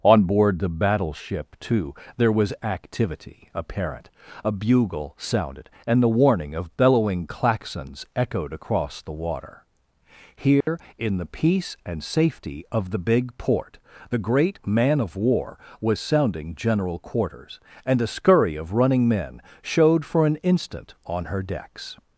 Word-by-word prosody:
On 110 Hz, -1 st, +9 dB
board 100 Hz, 0 st, +3 dB
the 95 Hz, -, -1 dB
battleship, 95 Hz, -1 st, -2 dB
too, 100 Hz, -12 st, -2 dB, 0.2 s
there 115 Hz, -2 st, +5 dB
was 105 Hz, -2 st, +1 dB
activity -, -, -5 dB
apparent. -, -, -6 dB, 0.3 s
A 110 Hz, -, 0 dB
bugle 105 Hz, -, +1 dB
sounded, -, -, -4 dB, 0.2 s
and 120 Hz, +2 st, +4 dB
the 115 Hz, -2 st, +4 dB
warning 110 Hz, -, +4 dB
of 85 Hz, 0 st, -7 dB
bellowing 110 Hz, -10 st, +4 dB
Klaxons -, -, -3 dB
echoed -, -, -2 dB
across -, -, -4 dB
the -, -, -10 dB
water. 80 Hz, +1 st, -7 dB, 0.7 s
Here, 140 Hz, +4 st, +2 dB, 0.2 s
in 110 Hz, -4 st, -2 dB
the 90 Hz, -, -6 dB
peace 175 Hz, +3 st, 0 dB
and 80 Hz, -4 st, -7 dB
safety 150 Hz, -, -1 dB
of 110 Hz, -6 st, -2 dB
the -, -, -3 dB
big 120 Hz, +6 st, 0 dB
port, -, -, -2 dB, 0.3 s
the 120 Hz, -, 0 dB
great 135 Hz, -, +1 dB
man 120 Hz, +8 st, +3 dB
of 100 Hz, -, -3 dB
war 115 Hz, +5 st, 0 dB, 0.2 s
was 110 Hz, -1 st, 0 dB
sounding 95 Hz, -, 0 dB
general 100 Hz, -7 st, -1 dB
quarters, -, -, -5 dB, 0.3 s
and 130 Hz, -1 st, +2 dB
a 115 Hz, -, +1 dB
scurry 145 Hz, -, +5 dB
of 80 Hz, +4 st, -8 dB
running 125 Hz, +1 st, +4 dB
men 85 Hz, -, -1 dB, 0.2 s
showed 160 Hz, 0 st, +4 dB
for 160 Hz, +2 st, +2 dB
an 155 Hz, 0 st, +2 dB
instant 180 Hz, -2 st, -1 dB
on 85 Hz, 0 st, -5 dB
her 95 Hz, +3 st, -4 dB
decks. 95 Hz, -1 st, -10 dB
110 Hz, 145 wpm, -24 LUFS, 90-130 Hz, 0.7 s, On